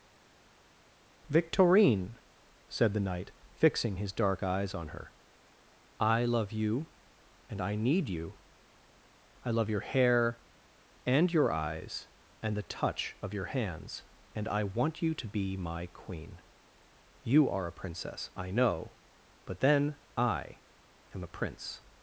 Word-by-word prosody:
"Victorine," 165 - +5 0.5
said 110 -4 +2
the 110 - 0
Knight, 95 -1 -3 0.2
fixing 105 -5 +3
his 100 0 -4
dark 100 -2 +1
eyes 95 +1 -1
on 85 -2 -6
her, - - -12 0.8
"I 115 +2 +3
love 115 -4 +1
you, 110 +8 -1 0.6
and - - -6
I 100 +3 -1
need 130 - +2
you. 80 -2 -6 1.1
I 125 - -4
love 115 -1 +1
your 105 -2 0
hair 120 -2 +3 0.6
and 150 +8 +4
your 155 -4 +4
eyes 80 0 -4 0.3
and 105 -1 -1
the 105 - -6
touch - - -2
of 100 0 -6
your 100 -2 -3
hands, 105 - -4 0.3
and 105 0 -4
I 105 0 0
want 125 - -1
you 160 -1 +2
to 130 -7 -7
be 95 -2 -2
my 85 -1 -5
queen. 85 -2 -12 0.8
You 140 +4 +6
are 95 -3 -2
a 85 - -11
princess, 85 -3 -7
I 90 0 -6
know, 100 -6 +1 0.5
but - - -8
then 145 +1 +4 0.2
I 120 -1 -1 0.5
am 90 - -7
a - - -10
prince." - - -7
105 Hz, 135 wpm, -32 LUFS, 95-125 Hz, 1.1 s, You